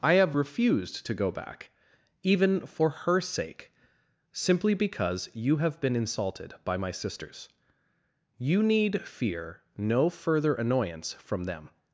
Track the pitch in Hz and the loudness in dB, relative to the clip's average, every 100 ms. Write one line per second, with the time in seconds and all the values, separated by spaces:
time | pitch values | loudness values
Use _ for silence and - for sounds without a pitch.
0 | 143 185 185 143 143 - 240 127 90 - | 4 4 4 2 0 2 2 2 0 -10
1 | - 101 98 90 - - - _ _ _ | -6 0 0 -2 -10 -16 -20 _ _ _
2 | _ _ 185 190 190 190 - - 160 147 | _ _ 2 4 4 2 -4 0 0 0
3 | - 180 180 - 80 - - _ _ _ | 0 0 0 -6 -6 -8 -20 _ _ _
4 | _ _ _ - - 180 214 202 202 - | _ _ _ -4 0 2 2 2 -2 0
5 | 90 90 - 117 120 151 165 147 135 120 | -2 -2 -6 -4 0 2 0 0 0 0
6 | 110 - 98 - - - - 92 92 - | -2 -2 -4 -6 -16 -8 -4 -2 -2 -4
7 | 101 - 76 - - _ _ _ _ _ | -8 -8 -12 -14 -20 _ _ _ _ _
8 | _ _ _ _ 127 185 220 220 208 190 | _ _ _ _ 0 2 4 4 2 0
9 | - - 113 82 82 85 _ - 104 120 | -6 -4 -2 -2 -8 -14 _ -6 0 2
10 | 165 - - 156 151 123 117 127 95 82 | 2 0 0 2 2 0 2 2 0 -6
11 | - - - 98 90 82 78 _ _ | -10 -12 -6 -4 -4 -6 -12 _ _